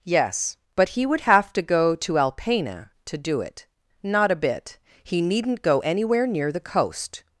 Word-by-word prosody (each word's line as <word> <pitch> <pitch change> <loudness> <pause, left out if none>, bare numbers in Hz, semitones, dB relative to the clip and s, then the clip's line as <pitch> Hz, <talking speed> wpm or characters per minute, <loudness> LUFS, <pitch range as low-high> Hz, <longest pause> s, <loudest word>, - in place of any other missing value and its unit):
Yes."" - - 0 0.2
But 185 +4 +2
he 255 - +1
would 310 -2 -1
have 200 0 +6
to 195 - 0
go 165 -2 +3
to 165 +1 -4
Alpena 150 - -1 0.2
to - - -8
do - - -2
it."" 485 +1 -13 0.4
Not 205 0 +2
a 180 - -1
bit. - - -4 0.2
He 175 - -2
needn't 230 +7 -1
go 145 -5 +3
anywhere 225 - +1
near 150 - -2
the 175 - -5
coast. - - -3
195 Hz, 180 wpm, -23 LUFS, 165-235 Hz, 0.4 s, have